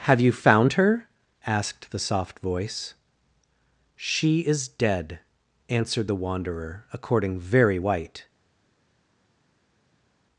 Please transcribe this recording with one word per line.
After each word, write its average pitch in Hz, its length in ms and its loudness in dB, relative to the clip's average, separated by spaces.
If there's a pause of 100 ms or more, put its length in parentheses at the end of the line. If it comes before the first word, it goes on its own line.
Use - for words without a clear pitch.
"Have 131 140 6
you 123 120 6
found 117 420 4
her?" 214 340 2 (380)
asked - 460 -6
the 104 80 -6
soft 95 400 -4
voice. 92 560 -6 (1000)
"She - 440 0
is 147 280 -2
dead," 90 520 -2 (500)
answered 113 400 -2
the 104 80 -2
Wanderer, 90 800 -6
according 98 480 -2
very 98 380 4
white. 90 480 -4 (2250)